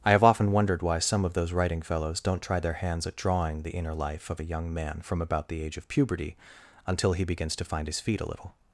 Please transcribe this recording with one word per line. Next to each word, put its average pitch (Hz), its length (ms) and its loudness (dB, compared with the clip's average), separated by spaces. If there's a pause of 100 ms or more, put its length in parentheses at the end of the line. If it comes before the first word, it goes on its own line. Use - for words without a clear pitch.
I 104 80 6
have 101 120 8
often 110 280 8
wondered 98 300 2
why 85 160 2
some 98 280 0
of 87 80 -2
those 87 200 0
writing 87 300 0
fellows 80 360 -2
don't 92 220 -2
try 92 180 -2
their 82 220 -4
hands 85 240 -2
at - 100 -8
drawing 82 460 0
the 85 160 -6
inner 82 160 -4
life 76 380 -6
of 80 100 -4
a 80 60 -6
young 82 280 -4
man 80 280 -6
from 85 200 -2
about 78 280 -2
the 80 120 -6
age 78 140 -6
of - 140 -12
puberty 87 480 0 (500)
until 92 240 2
he 90 140 0
begins 85 320 -2
to 85 80 -6
find 78 200 -4
his 78 140 -6
feet 101 220 -2
a 78 80 -6
little. - 260 -12 (180)